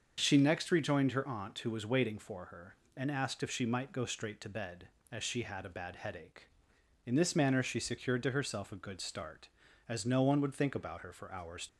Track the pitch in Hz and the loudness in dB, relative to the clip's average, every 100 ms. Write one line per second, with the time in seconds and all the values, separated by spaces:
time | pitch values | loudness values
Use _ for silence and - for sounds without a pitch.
0 | _ - - 143 143 165 - 175 139 143 | _ -2 6 8 8 4 4 2 4 4
1 | 135 123 143 113 98 - 120 110 107 131 | 4 2 -2 -4 -6 -4 -4 -4 2 2
2 | 110 107 - 95 87 85 90 - _ - | 2 -2 -10 -12 -10 -14 -18 -20 _ -6
3 | 131 139 131 - 139 - 120 123 135 131 | -4 -2 -2 -2 -4 -2 0 0 -2 -4
4 | 120 - 110 104 110 101 95 87 90 _ | -4 -4 -6 -6 -10 -8 -8 -10 -18 _
5 | _ 113 - 123 107 98 95 87 90 98 | _ -8 -4 -4 -4 -8 -8 -8 -8 -6
6 | 107 87 80 - - _ _ _ _ _ | -8 -8 -14 -20 -20 _ _ _ _ _
7 | - 131 175 180 139 131 120 117 - 120 | 0 2 4 4 4 4 2 -2 -4 -4
8 | - 123 131 131 131 104 95 98 - 92 | 0 2 2 0 -2 -6 -6 -10 -10 -8
9 | - - 80 73 - _ - - - 117 | -8 -8 -10 -12 -20 _ -20 -20 -6 -4
10 | 113 127 135 143 143 - 143 98 85 85 | 2 4 6 4 2 2 0 0 -6 -10
11 | 90 - 92 92 85 87 - | -12 -14 -12 -10 -10 -10 -12